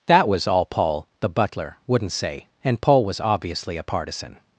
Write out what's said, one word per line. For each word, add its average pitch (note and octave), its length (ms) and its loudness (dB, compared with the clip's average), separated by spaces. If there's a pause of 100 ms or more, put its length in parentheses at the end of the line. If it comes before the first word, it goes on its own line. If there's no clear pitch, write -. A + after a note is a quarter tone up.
That F3 200 6
was F#2+ 200 0
all F#2 180 2
Paul, D#2 420 -2 (140)
the G#2 80 -2
butler, F2 480 -4 (100)
wouldn't A#2 240 0
say, D2 360 -8 (160)
and B2 180 -2
Paul C#3 240 6
was F#2+ 140 -6
obviously F#2 580 -2
a D#2+ 60 -8
partisan. D#2 560 -8 (200)